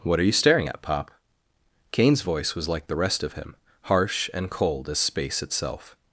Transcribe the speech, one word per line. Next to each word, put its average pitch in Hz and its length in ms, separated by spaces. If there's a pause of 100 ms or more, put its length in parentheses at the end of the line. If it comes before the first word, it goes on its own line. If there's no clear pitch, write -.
"What 85 160
are 90 60
you 104 60
staring 147 360
at, 64 160
Pop?" 73 300 (800)
Kane's 139 300
voice 80 340
was 80 140
like 80 180
the 78 80
rest 87 300
of 76 80
him. - 240 (260)
Harsh - 500
and 92 180
cold 71 380
as 73 100
space - 440
itself. - 540 (160)